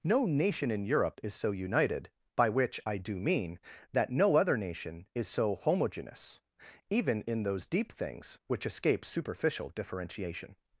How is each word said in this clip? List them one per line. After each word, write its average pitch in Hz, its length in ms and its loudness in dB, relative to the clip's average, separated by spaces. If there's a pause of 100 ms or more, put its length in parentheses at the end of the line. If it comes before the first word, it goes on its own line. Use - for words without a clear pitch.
No 233 220 4
nation 156 460 2
in 104 140 0
Europe 104 380 2
is 104 120 -4
so 107 160 0
united. 92 580 0 (260)
By 117 140 6
which 120 360 0
I 107 120 -2
do 98 220 -4
mean 98 400 -2 (340)
that 123 160 4
no 160 260 4
other 165 220 4
nation 87 560 -6
is 117 140 -2
so 107 280 2
homogeneous, - 880 -2 (480)
even 151 340 2
in 113 200 -2
those 98 240 -2
deep 214 240 0
things - 560 -8
which 120 180 -2
escape 117 400 0
superficial 123 680 -2
differentiation. 92 800 -6 (240)